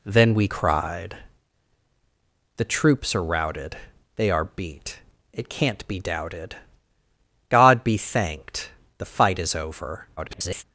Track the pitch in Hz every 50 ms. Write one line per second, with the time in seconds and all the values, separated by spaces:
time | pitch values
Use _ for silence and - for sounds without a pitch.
0 | _ 104 101 117 117 113 110 107 104 98 - - - 85 76 76 - 80 85 87
1 | 90 101 - - - - _ _ _ _ _ _ _ _ _ _ _ _ _ _
2 | _ _ _ _ _ _ _ _ _ _ _ - 117 - - - - 156 139 -
3 | - - - 101 87 80 85 80 80 78 78 76 69 71 - - - - _ _
4 | _ _ _ - 110 104 90 78 82 - _ - 95 80 76 78 - - - -
5 | - _ _ _ _ _ - - 120 - - - 156 131 104 - - - 104 90
6 | 90 - 82 80 82 85 - 82 82 - - - - _ _ _ _ _ _ _
7 | _ _ _ _ _ _ _ _ _ _ 127 120 127 127 127 117 - 117 110 101
8 | - - - 123 101 80 76 - - - - - - - - - _ _ _ _
9 | 101 - - - 117 101 92 92 85 82 - 82 78 78 78 - - - 80 -
10 | - _ _ 80 80 - - - - 95 - - - _